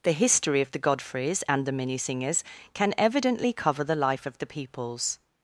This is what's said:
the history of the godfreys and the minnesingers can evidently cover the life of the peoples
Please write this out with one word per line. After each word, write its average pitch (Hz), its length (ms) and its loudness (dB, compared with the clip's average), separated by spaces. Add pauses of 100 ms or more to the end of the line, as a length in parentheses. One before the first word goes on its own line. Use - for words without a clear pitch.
the 170 100 4
history 151 480 4
of 135 100 -2
the 151 80 -6
godfreys 139 680 0
and 139 200 2
the 135 60 0
minnesingers 131 680 -2 (300)
can 202 260 0
evidently 247 540 2
cover 147 320 0
the 156 120 0
life 135 300 0
of 135 120 -10
the 139 80 -6
peoples 123 720 -6 (260)